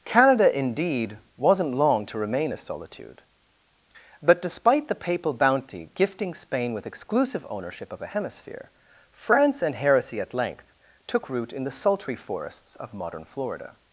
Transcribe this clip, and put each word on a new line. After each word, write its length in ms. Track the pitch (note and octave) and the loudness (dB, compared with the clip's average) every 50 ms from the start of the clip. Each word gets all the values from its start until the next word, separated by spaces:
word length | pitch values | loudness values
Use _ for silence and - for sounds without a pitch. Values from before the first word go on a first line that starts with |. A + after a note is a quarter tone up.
| _ | _
Canada, 520 | - - A3+ B3+ C4+ C4 A3 G#3 - - | 4 6 6 8 8 6 6 4 4 4
indeed, 600 | C#3 C3+ B2+ A2 C3 E3+ F3+ C#3+ B2 A2+ G#2 G#2+ G2 _ _ _ | 2 -2 -2 -2 -2 -2 -2 -2 -2 -2 -4 -6 -16 _ _ _
wasn't 360 | - B2+ D#3+ G3 F#3 F3 C#3+ B2 | 0 4 4 4 4 2 -2 0
long 320 | C3 D3 D3+ B2+ G#2+ G#2+ | 2 2 2 2 2 -2
to 120 | - - | -4 -4
remain 340 | A2 G#2+ G#2 A#2 C3+ D#3+ C#3+ | -4 -2 -2 -2 -2 -2 -4
a 60 | G2 | -6
solitude; 640 | - - - D#2+ D2+ D#2+ - - - A1 A1 A#1+ - _ _ _ _ _ _ _ _ _ _ _ _ _ _ _ - - - - _ | -8 -8 -10 -10 -10 -10 -14 -16 -18 -18 -18 -18 -20 _ _ _ _ _ _ _ _ _ _ _ _ _ _ _ -20 -20 -20 -20 _
but, 200 | - D3+ F3 F3 | 4 4 4 6
despite 460 | - F3 - - _ A#3 C4+ D4+ D4 | 4 -8 -8 2 _ 4 4 4 2
the 80 | - G#3 | -2 -6
Papal 380 | - - F3 F3 F3 - D#3+ C3+ | -6 -2 -4 -4 0 0 -2 2
bounty 560 | A#2 C#3 C3+ C3+ C3+ C3+ - - F2+ E2 E2 _ | 4 4 4 4 2 -2 -6 -12 -14 -14 -12 _
gifting 380 | - F#3 G3 - - G#3 F3+ D#3+ | 0 0 0 0 -6 -6 -6 -6
Spain 400 | - - _ - B2+ B2 A#2+ A2+ | -10 -8 _ -4 -2 -2 -2 -4
with 140 | G#2 - | -6 -8
exclusive 580 | A2 - - - - G#3+ B3 C4+ B3+ - - - - | -10 -12 -12 -8 -2 0 0 0 0 -4 -8 -8 -8
ownership 420 | - G2 F2+ F2 - - - _ - | -10 -8 -8 -10 -10 -12 -12 _ -10
of 80 | - | -12
a 60 | - | -10
hemisphere, 680 | - - G#3 F#3+ B2 - - - - - - - _ _ _ _ _ _ _ _ _ | -6 -6 -6 -6 -6 -10 -12 -16 -16 -16 -16 -16 _ _ _ _ _ _ _ _ _
France 500 | _ - - - G#3+ C#4+ C#4+ C#4+ C4+ - | _ -14 0 2 4 6 6 4 2 0
and 140 | F3 D#3 C3 | -2 -4 -2
Heresy 460 | A2 C3+ C#3+ C#3 B2+ - - A#2+ G#2+ | 0 4 4 4 4 4 0 -6 -6
at 120 | F#2+ _ - | -6 _ -2
length 400 | B2+ A#2+ G2 - - - _ _ _ _ _ _ _ _ | -2 -2 -2 -4 -10 -20 _ _ _ _ _ _ _ _
took 220 | - - A#3 - - | -4 -4 -4 -2 -2
root 240 | C3 A#2+ A#2 A2+ - | -4 -4 -4 -4 -8
in 100 | C3+ C3 | -8 -8
the 80 | C#3 | -8
sultry 440 | - - - G#3 G3+ F#3+ - - B2 | -8 0 0 0 0 0 -4 -8 -8
forests 600 | - - - G2+ E2 D2+ D2+ - - - - - | -8 -8 -8 -8 -6 -6 -8 -12 -14 -16 -18 -16
of 160 | - C#3 B2 - | -16 -14 -14 -10
modern 320 | G2 F2+ E2+ D#2+ D#2+ - | -10 -10 -10 -10 -12 -14
Florida. 500 | - - C3+ C3+ A#2 F2 C#2+ - - - _ _ _ | -12 -10 -8 -6 -6 -6 -8 -12 -16 -18 _ _ _